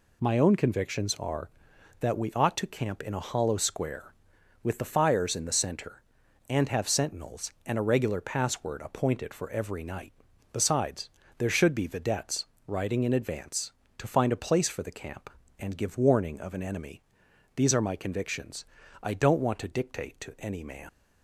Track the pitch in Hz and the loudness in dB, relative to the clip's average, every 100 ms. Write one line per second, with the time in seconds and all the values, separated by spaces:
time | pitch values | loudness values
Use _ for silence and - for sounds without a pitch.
0 | _ _ 120 117 165 202 135 98 95 - | _ _ 2 6 6 6 4 2 -2 -2
1 | 101 - 87 78 - _ - - - - | -4 -4 -6 -6 -8 _ -20 -20 -20 -2
2 | 120 110 110 117 156 - 190 - 110 98 | 0 0 -2 4 2 2 -8 -4 -4 -4
3 | - 101 - 120 113 104 - - 80 69 | -6 -6 -2 2 2 2 0 -2 -6 -6
4 | - _ _ _ _ _ 120 - 120 151 | -12 _ _ _ _ _ -4 -2 0 2
5 | 156 110 90 90 82 - 95 85 - - | 4 4 2 -2 -2 -2 -2 -6 -12 -18
6 | _ _ _ _ - 135 139 123 - - | _ _ _ _ -2 0 2 0 2 0
7 | 147 87 65 - - _ - 113 107 127 | 0 -4 -12 -12 -12 _ -4 0 4 4
8 | 117 98 - 139 127 - - 71 78 - | 4 0 -2 0 0 -2 -6 -8 -10 -2
9 | 135 120 - - - 110 104 90 82 92 | 0 0 -4 -8 -6 -4 -4 -6 -6 -8
10 | - _ _ _ _ 117 - 147 80 - | -10 _ _ _ _ -2 2 2 0 -6
11 | - _ - _ 117 - 175 123 87 113 | -16 _ -20 _ 0 4 4 4 -4 -4
12 | 113 107 - - - _ - 98 101 120 | -2 -4 -4 -8 -8 _ -6 -2 0 2
13 | 123 127 113 76 62 - - _ _ - | 2 2 0 -8 -6 -8 -8 _ _ -16
14 | - 135 123 117 - 165 - - 87 - | 2 4 4 0 2 2 2 -4 -10 -10
15 | - - - - _ - 95 92 107 - | -12 -12 -16 -20 _ -10 -8 -4 -4 4
16 | 131 120 87 76 92 95 92 95 73 - | 6 6 4 -6 -8 -6 -6 -6 -8 -14
17 | _ _ _ _ _ - 135 123 104 92 | _ _ _ _ _ 2 4 4 2 -2
18 | 98 92 92 - 69 - - - - - | -4 -4 -4 -8 -10 -14 -16 -20 -20 -8
19 | 104 98 143 160 127 107 98 123 127 - | -6 4 4 6 2 -2 -4 -4 -4 -6
20 | 69 - - - 110 92 76 69 73 _ | -8 -10 -16 -10 -6 -6 -8 -12 -16 _
21 | _ _ | _ _